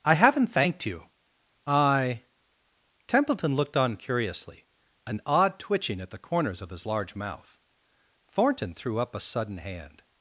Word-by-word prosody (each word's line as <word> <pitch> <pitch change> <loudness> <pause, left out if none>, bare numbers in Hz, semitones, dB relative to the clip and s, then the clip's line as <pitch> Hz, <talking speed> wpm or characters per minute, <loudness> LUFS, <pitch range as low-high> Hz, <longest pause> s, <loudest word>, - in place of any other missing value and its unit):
"I 160 +1 +7
haven't 255 - +7
thanked 175 -5 +2
you... 90 -7 -7 0.6
I..." 140 -4 +3 0.8
Templeton 265 - +2
looked 145 +1 -1
on 130 -5 +2
curiously, 110 -9 -4 0.4
an 105 0 -5
odd 190 +6 +4
twitching 190 - -2
at 95 - -12
the - - -13
corners 145 - -2
of 100 -2 -12
his 90 +2 -9
large 110 -4 -3
mouth. 100 0 -10 0.7
Thornton 235 - +1
threw 115 +5 -4
up 120 - -3
a - - -5
sudden 110 -5 -1
hand. 85 -4 -13
125 Hz, 145 wpm, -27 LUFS, -, 0.8 s, I